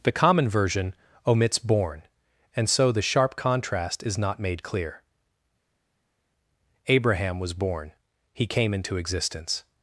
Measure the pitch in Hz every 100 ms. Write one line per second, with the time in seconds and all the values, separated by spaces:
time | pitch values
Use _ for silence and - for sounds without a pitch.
0 | - - 160 180 127 104 98 98 92 -
1 | _ _ - 113 113 - 107 107 87 78
2 | _ _ _ _ _ - 110 - 131 107
3 | - 139 131 - 127 127 - 92 87 -
4 | 113 101 101 104 98 85 - 101 80 -
5 | _ _ _ _ _ _ _ _ _ _
6 | _ _ _ _ _ _ _ _ - 131
7 | 117 92 95 90 90 87 95 85 76 _
8 | _ _ _ - 117 - 110 101 - 95
9 | 85 90 - 80 82 - _ _